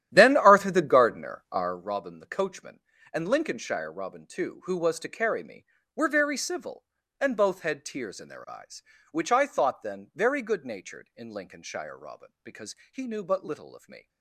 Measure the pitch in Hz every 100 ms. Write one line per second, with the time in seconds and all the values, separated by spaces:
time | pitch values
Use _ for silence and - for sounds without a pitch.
0 | _ - 240 285 196 202 196 180 143 135
1 | 113 90 67 - _ 95 90 90 95 101
2 | 92 82 80 - 196 - - - _ _
3 | - 156 165 285 - - - 92 78 82
4 | 92 82 80 - 170 - - 180 165 160
5 | 160 - 226 127 80 50 _ _ _ -
6 | 311 294 294 277 - 349 - - _ _
7 | _ _ 277 214 202 190 165 147 - 147
8 | 107 85 73 64 60 55 - - _ _
9 | _ 156 165 247 285 - 139 - 107 98
10 | 98 143 233 285 220 202 135 101 - 64
11 | - - 117 104 92 90 80 92 76 65
12 | 71 57 - _ 117 - 107 - _ -
13 | 254 214 175 190 175 135 73 60 _ 60
14 | _ _